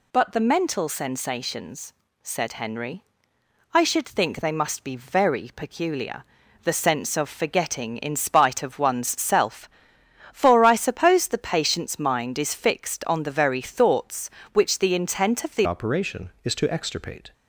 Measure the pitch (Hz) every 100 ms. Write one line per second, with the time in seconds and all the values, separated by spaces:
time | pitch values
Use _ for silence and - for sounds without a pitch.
0 | _ 254 240 233 226 330 359 - 156 -
1 | 139 131 - 123 - 113 85 143 - _
2 | _ _ - - 113 - 113 110 120 180
3 | _ _ _ _ _ _ _ 330 330 330
4 | - - 175 - 160 156 147 - 139 127
5 | 123 185 196 120 113 - 151 - 170 143
6 | 107 - - _ _ _ - 156 175 151
7 | - - 143 - 160 185 - - 113 117
8 | 147 147 - 160 135 - 135 - 139 123
9 | 120 - - 185 113 - - _ _ _
10 | _ _ - - 269 233 226 226 - 240
11 | 339 370 - 233 - 170 147 170 156 -
12 | 143 123 120 127 147 - 233 - - -
13 | - 165 151 139 143 127 - - 233 131
14 | - - - - - - - - 190 180
15 | 175 - 196 233 311 - 170 87 110 151
16 | 196 - 85 _ 123 - 147 160 - -
17 | - - - _